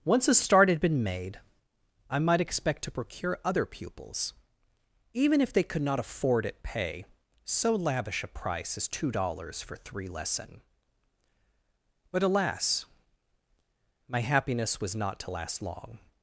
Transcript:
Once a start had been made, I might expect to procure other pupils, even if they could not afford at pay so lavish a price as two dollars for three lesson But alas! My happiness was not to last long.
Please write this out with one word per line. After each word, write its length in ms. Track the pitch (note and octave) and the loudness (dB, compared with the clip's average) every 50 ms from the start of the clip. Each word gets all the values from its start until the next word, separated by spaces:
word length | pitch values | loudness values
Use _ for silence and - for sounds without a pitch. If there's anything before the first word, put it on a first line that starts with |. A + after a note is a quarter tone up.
| _ | _
Once 240 | D#3+ G#3+ B3+ - | 4 4 4 6
a 60 | - B3 | 6 6
start 340 | - - - G3+ F#3+ G3 | 6 6 8 8 8 8
had 120 | F#3+ F3 D#3 | 8 6 4
been 240 | - E3+ D#3+ C3+ A2 | 4 2 2 2 2
made, 360 | G2 F2+ F#2 F2+ F#2+ - - - _ _ _ _ _ _ _ _ _ _ _ _ - | 0 -2 -4 -6 -8 -10 -14 -20 _ _ _ _ _ _ _ _ _ _ _ _ -4
I 80 | C3+ | -2
might 240 | C#3+ D#3 E3 E3+ E3+ | 0 2 4 4 2
expect 420 | F3 - - - - D#3+ D3 - - | 2 0 -2 0 0 0 -2 -2 -6
to 80 | - | -8
procure 480 | - - A#2 - - - - F3+ F3+ - - | -6 -8 -8 -8 -10 -6 -4 -4 -4 -2 -4
other 220 | F#3 F#3+ E3 A2+ | -2 0 0 0
pupils, 680 | - - - E2+ F2 - - C2+ G#1+ - - - - - - _ _ _ _ _ _ _ _ _ _ _ _ _ _ | -2 -6 -14 -14 -14 -12 -14 -16 -10 -6 -6 -6 -6 -8 -16 _ _ _ _ _ _ _ _ _ _ _ _ _ _
even 300 | _ A#3 C#4 D4 D#4 C#4+ | _ 0 2 4 4 4
if 100 | C4+ - | 4 4
they 120 | - G3+ F3 | 2 0 0
could 180 | - - D#3+ | 2 -2 -2
not 180 | C#3+ C#3+ C#3 B2+ | 0 0 0 -2
afford 460 | A#2+ - - - - C3 B2 A2+ G#2 | -2 -6 -6 -2 2 2 2 2 2
at 160 | G2+ - _ | -2 -8 _
pay 420 | - - - A2 F#2+ E2 D#2+ F2 G2+ - - _ _ _ _ _ _ | -12 -8 -4 -4 -4 -4 -6 -8 -14 -18 -20 _ _ _ _ _ _
so 300 | - - - - A#3 A3+ | 2 2 4 4 4 2
lavish 500 | G3+ F3 D3+ C3 B2+ G#2+ G#2 F#2 - - | 2 0 0 -2 -2 -4 -4 -6 -6 -8
a 40 | - | -8
price 500 | - - - G2 F2 E2 E2 - - - | -12 -8 -6 -4 -4 -4 -4 -6 -6 -6
as 100 | - - | -6 -6
two 240 | - - - C3+ | -4 -4 -4 -2
dollars 480 | A2 G#2 F#2+ F2+ E2 E2 E2 D#2+ - - | 0 0 -2 -2 -4 -6 -10 -8 -8 -8
for 160 | - - - | -8 -8 -14
three 320 | - - - A#2 G2+ F#2+ | -14 -14 -10 -8 -8 -8
lesson 540 | F#2 F2 D#2+ D#2+ - - - - - - - _ _ _ _ _ _ _ _ _ _ _ _ _ _ _ _ _ _ _ _ _ _ _ _ _ _ _ _ _ _ | -8 -8 -6 -2 -2 -2 -2 -4 -12 -18 -20 _ _ _ _ _ _ _ _ _ _ _ _ _ _ _ _ _ _ _ _ _ _ _ _ _ _ _ _ _ _
But 120 | - F#3 | -2 0
alas! 600 | G3 F#3 F#3+ G3+ F#3+ C3 - - - - - - - _ _ _ _ _ _ _ _ _ _ _ _ _ _ _ _ _ _ _ _ _ _ _ _ | 2 2 2 2 0 0 -2 -2 0 0 0 -2 -4 _ _ _ _ _ _ _ _ _ _ _ _ _ _ _ _ _ _ _ _ _ _ _ _
My 140 | - B2 A#2+ | -4 -2 -2
happiness 600 | A2+ B2 D3 C#3 - - B2 A#2 A2+ - - - | 0 2 2 2 2 0 -2 0 0 0 0 -2
was 140 | G#2+ F#2+ G2 | -2 -4 -4
not 240 | A2 G#2 G2 - _ | -4 -4 -4 -6 _
to 100 | - - | -10 -8
last 300 | F#2 E2+ E2 - - - | -6 -6 -6 -6 -8 -6
long. 380 | G#2+ F#2 F2 - - A2+ A#2 - - _ _ _ | -6 -8 -8 -10 -14 -16 -18 -20 -20 _ _ _